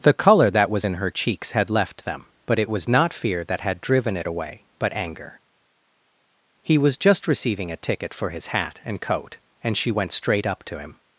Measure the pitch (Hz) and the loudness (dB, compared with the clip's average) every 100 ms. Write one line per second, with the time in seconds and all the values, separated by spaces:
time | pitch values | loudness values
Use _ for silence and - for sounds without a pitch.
0 | 151 - 196 208 110 104 98 104 101 90 | 6 6 6 6 6 4 2 2 -2 -2
1 | 95 - - 101 - 113 98 107 95 - | -4 -2 -4 -4 -2 -2 0 0 -2 -6
2 | - 78 - _ - 117 107 107 101 123 | -10 -10 -14 _ -2 0 0 -2 2 2
3 | 165 - 113 87 85 92 101 92 - 131 | 2 -2 -4 -4 -4 -4 -4 -4 0 0
4 | 120 92 85 82 80 - _ _ 107 - | 2 -4 -4 -6 -8 -12 _ _ -4 -4
5 | 87 78 76 - _ _ _ _ _ _ | -8 -10 -16 -20 _ _ _ _ _ _
6 | _ _ _ _ _ _ - 151 143 127 | _ _ _ _ _ _ 2 4 4 4
7 | 196 196 - 139 123 98 90 80 - 101 | 4 4 2 0 0 -2 -4 -4 -4 -4
8 | 87 - 98 82 - 107 78 - - 101 | -6 -6 -6 -6 -4 -4 -4 -8 -10 -8
9 | - 87 - - _ _ 117 110 123 104 | -2 -4 -4 -20 _ _ -4 -2 -2 -2
10 | 92 - - 104 104 92 - 76 76 - | -2 -2 0 0 -2 -6 -8 -12 -12 -18
11 | _ | _